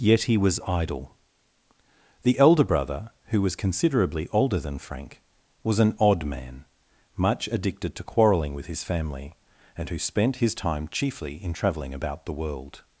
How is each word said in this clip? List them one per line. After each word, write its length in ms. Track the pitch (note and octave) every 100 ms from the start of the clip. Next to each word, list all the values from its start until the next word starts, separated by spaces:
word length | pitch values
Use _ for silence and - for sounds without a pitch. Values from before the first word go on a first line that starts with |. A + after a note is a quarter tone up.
Yet 220 | G#2+ A2
he 120 | -
was 240 | A2 G2 F2 -
idle. 480 | F2 E2 C2+ C#2 _ _ _ _ _ _ _ _ _ _ _
The 160 | B2 B2
elder 240 | C#3+ E3
brother, 480 | G#2+ D#2 C#2 C#2+ A2 _
who 140 | - G#2+
was 160 | G2
considerably 720 | - G2 - E3 C3+ F2+ D#2+ E2
older 300 | G#2+ C3 F#2
than 200 | C#2+ C#2+
Frank, 420 | - C2+ C#2 - _ _ _ _
was 160 | A2+ G#2
an 180 | A2 G#2+
odd 260 | G#2 F#2
man, 400 | D2+ C2 B1+ B1+ - _ _ _ _
much 320 | - F#2 B2 -
addicted 440 | A2 G2 F#2+ F2
to 80 | -
quarrelling 520 | - - A2 F2+ D2
with 100 | C#2+
his 180 | D2 D#2+
family, 520 | - F2 D#2 C2+ C#2+ - _ _ _ -
and 120 | D#2+
who 100 | E2
spent 380 | - - A2+ C3
his 180 | A2+
time 320 | - F2 D2+ D#2
chiefly 480 | - - - D2+
in 180 | D2+ F#2
travelling 400 | E2+ G2+ D#2 C2+
about 320 | C2+ D2 C#2+
the 80 | -
world. 480 | D2+ D#2 C#2 C#2 - _ _